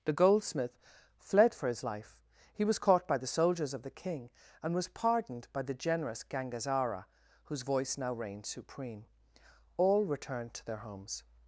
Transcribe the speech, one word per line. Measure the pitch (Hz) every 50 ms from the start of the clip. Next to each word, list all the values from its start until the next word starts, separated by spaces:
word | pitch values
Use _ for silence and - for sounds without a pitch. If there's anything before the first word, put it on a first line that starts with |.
| _
The | - 147
goldsmith | - 180 190 202 214 - - - 151 123 120 _ _ _ - - - - _ _ _
fled | - - - 196 226 240 -
for | - -
his | 127 120 - -
life. | 117 107 107 110 - - _ _ _ _ _ - _ _
He | - 208
was | 208 220 -
caught | - 202 185 175 -
by | - 151 123
the | 127 127 -
soldiers | 165 165 175 180 165 156 131 139
of | 120 127
the | 135 _
king, | - - 185 170 135 120 120 _ _ - - - _ -
and | 165 170
was | 180 175
pardoned | - _ - - 226 233 233 226 - 123 120 - -
by | - 135
the | 127 127 135
generous | 127 - 160 165 165 156 123 110 - -
Gangazara, | _ - 135 131 127 120 117 110 139 135 135 131 120 101 92 95 _ _ _ _ _ _ _ _
whose | - 151 131 127
voice | 135 139 131 131 - -
now | - 131 127 123
reigned | 113 113 101 98 104 104
supreme. | - - 131 107 - - - 135 123 113 104 107 _ _ _ _ _ _ - - - - _ _ _ _
All | - 185 190 202 208 214
returned | 175 147 131 - - 135 120 117 117 -
to | - -
their | - 110 107 110
homes. | 110 101 98 98 101 - - - _ - - -